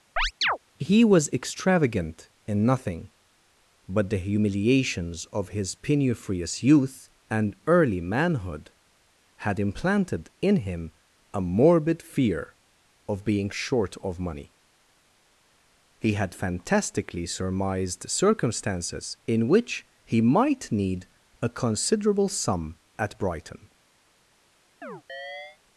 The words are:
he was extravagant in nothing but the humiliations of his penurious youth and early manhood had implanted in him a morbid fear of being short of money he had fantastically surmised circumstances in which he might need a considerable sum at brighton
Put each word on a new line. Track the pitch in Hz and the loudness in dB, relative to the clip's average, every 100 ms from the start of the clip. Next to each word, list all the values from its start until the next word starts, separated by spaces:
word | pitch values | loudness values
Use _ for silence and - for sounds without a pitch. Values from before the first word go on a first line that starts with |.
| _ - - _ - - _ _ | _ -4 -4 _ -4 -4 _ _
he | 139 208 | 4 6
was | 233 185 143 | 8 6 4
extravagant | 123 - - 185 180 143 104 80 - - _ - | -4 -6 -4 0 2 2 0 -4 -8 -20 _ -4
in | 104 113 | 2 2
nothing | 131 - 85 90 _ _ _ _ _ _ _ - | 2 -2 -8 -12 _ _ _ _ _ _ _ -4
but | 95 98 | -2 0
the | 101 | -2
humiliations | 92 104 107 98 107 135 127 98 85 85 - | 0 0 2 2 4 4 2 -4 -6 -8 -8
of | 107 92 | -6 -6
his | 107 92 - | -6 -6 -6
penurious | - 147 131 113 - 92 82 - | 0 2 2 0 -4 -4 -4 0
youth | 123 151 131 - - _ _ | 6 6 4 -6 -20 _ _
and | 110 104 - - | 0 0 -2 2
early | 175 143 92 | 4 4 0
manhood | 85 113 175 143 92 78 85 _ _ _ _ _ _ _ | -2 0 0 -2 -4 -10 -14 _ _ _ _ _ _ _
had | 107 101 | -4 -2
implanted | 101 - 175 202 180 95 - _ | -2 -2 0 0 0 -4 -8 _
in | 190 196 | 2 2
him | 95 87 82 _ _ _ _ | 0 -6 -8 _ _ _ _
a | 101 | -4
morbid | 90 95 151 170 156 165 | 0 6 6 6 2 -4
fear | - - 120 78 - _ _ _ _ _ - | -4 0 2 0 -6 _ _ _ _ _ -8
of | 101 | -4
being | 104 104 101 | 0 0 0
short | - - 127 95 - | -6 -2 0 0 -4
of | 98 87 | -8 -6
money | 90 73 64 _ _ _ _ _ _ _ _ _ _ _ _ _ _ _ | -6 -6 -14 _ _ _ _ _ _ _ _ _ _ _ _ _ _ _
he | 110 | 0
had | 101 95 | 0 -2
fantastically | - 95 90 - 208 - - - 90 85 | -4 -4 -4 0 0 0 -6 -6 -8 -8
surmised | - 95 95 95 95 95 - - | -6 -4 -2 -2 -2 -4 -6 -8
circumstances | - 190 220 131 - 113 90 - - - - - | 0 2 2 -2 -2 -4 -4 -6 -10 -12 -10 -2
in | 113 113 | 0 4
which | 202 240 - - _ | 2 2 -12 -12 _
he | - 113 | -2 2
might | 117 160 285 269 - | 4 4 4 0 -2
need | 107 95 92 - _ _ _ | -2 0 -4 -8 _ _ _
a | 117 | -6
considerable | - 117 107 - 220 208 202 190 | -2 -2 -2 0 0 0 0 -2
sum | - - 90 80 80 _ - | -2 -2 -2 -4 -12 _ -6
at | 107 - | -6 -4
brighton | 98 80 - - - _ _ _ _ _ _ _ _ _ _ _ - - - 139 143 143 147 151 _ | -4 -4 -12 -20 -20 _ _ _ _ _ _ _ _ _ _ _ -16 -16 -14 -14 -12 -12 -16 -20 _